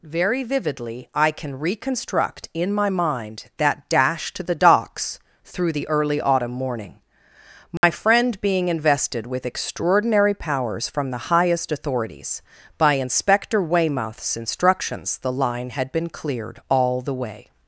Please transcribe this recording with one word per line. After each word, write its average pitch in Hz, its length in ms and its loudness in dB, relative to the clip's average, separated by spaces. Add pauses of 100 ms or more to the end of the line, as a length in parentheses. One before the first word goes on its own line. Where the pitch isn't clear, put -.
Very 175 400 -2
vividly 139 680 -4
I 156 180 4
can 143 280 -8
reconstruct 190 960 -4
in 180 180 0
my 208 160 0
mind 135 680 -4
that 147 300 0
dash 151 460 2
to - 80 -10
the 175 140 -2
docks 151 640 4 (240)
through 175 300 -2
the 147 160 -4
early 151 320 0
autumn 123 320 2
morning. 120 480 -6 (720)
My 170 180 2
friend 233 480 2
being 185 300 0
invested 143 580 0
with 127 180 -4
extraordinary 202 880 2
powers 127 540 -2
from 139 240 -4
the 123 160 -6
highest 170 460 2
authorities, 113 680 -4 (360)
by 151 160 4
Inspector 190 680 2
Weymouth's 151 760 0
instructions 117 800 -2
the 127 160 -4
line 123 380 -2
had 131 200 -4
been 165 180 -2
cleared 117 600 -6
all 127 320 2
the 135 140 -4
way. 110 360 -8 (160)